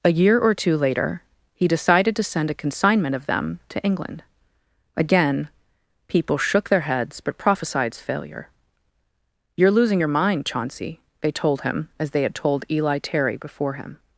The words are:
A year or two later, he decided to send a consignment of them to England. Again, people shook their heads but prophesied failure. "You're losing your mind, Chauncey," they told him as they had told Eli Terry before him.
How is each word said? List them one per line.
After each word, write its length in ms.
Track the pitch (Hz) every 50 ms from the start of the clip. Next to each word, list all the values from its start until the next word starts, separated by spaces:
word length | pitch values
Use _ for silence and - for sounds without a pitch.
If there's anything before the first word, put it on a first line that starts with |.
| -
A 80 | 175
year 280 | 170 160 180 202 226 240
or 160 | - 226 208
two 220 | - - 180 160
later, 460 | 151 147 135 131 - - 151 180 175 _ _ _ _ _ _ _
he 140 | _ 180
decided 480 | 165 165 156 - - 175 180 196 220 208
to 80 | - 208
send 260 | - - 165 156 156
a 60 | 147
consignment 580 | - - 147 - - - 196 220 214 170 135 135
of 140 | 131 143
them 320 | - 87 - 67 80 170 175 _ _
to 120 | - - -
England. 400 | 202 190 - - - - 160 - _ _ _ _ _ _ _ _ _ _ _ _ _ _
Again, 520 | - 160 151 185 185 160 143 139 143 151 - _ _ _ _ _ _ _ _ _ _ _
people 320 | _ - 175 160 - 151 143
shook 300 | - - - 202 - -
their 120 | 208 180
heads 400 | 143 147 131 127 117 - - -
but 160 | _ - -
prophesied 560 | - - 208 196 - - - - 139 123 117 -
failure. 560 | - - - 131 147 147 147 - - - _ _ _ _ _ _ _ _ _ _ _ _ _ _ _ _ _ _ _ _ _ _
"You're 140 | - 185 196
losing 320 | 208 226 240 226 202 180
your 80 | 160
mind, 380 | 147 147 147 175 202 196 143 -
Chauncey," 560 | - - 120 117 135 - - 92 - - _ _ _ _ _
they 140 | - 151 151
told 300 | - - 151 139 131 -
him 260 | - - - 160 - _ -
as 120 | 156 147
they 120 | - 147 135
had 100 | 117 -
told 320 | - - 151 143 139 - _
Eli 280 | 156 156 151 147 143 143
Terry 360 | - - - 151 139 123 110
before 380 | 135 - 147 - - 147 139 135
him. 260 | 135 - - 147 _ _ _ _